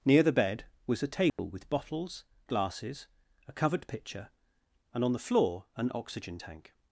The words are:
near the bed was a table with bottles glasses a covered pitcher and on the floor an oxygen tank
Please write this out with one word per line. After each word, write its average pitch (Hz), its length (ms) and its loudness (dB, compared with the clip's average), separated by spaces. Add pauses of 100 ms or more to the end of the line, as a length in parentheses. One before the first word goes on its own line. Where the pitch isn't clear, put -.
near 139 200 8
the 156 80 6
bed 110 340 0 (220)
was 120 160 0
a 143 40 -2
table 139 400 0
with 90 220 -12
bottles 160 540 -6 (240)
glasses 110 600 -2 (400)
a - 40 -16
covered 156 360 0
pitcher - 420 -10 (640)
and 120 100 0
on 123 100 2
the 120 60 -2
floor 101 460 2 (120)
an 123 160 -2
oxygen - 460 -8
tank 80 380 -14 (180)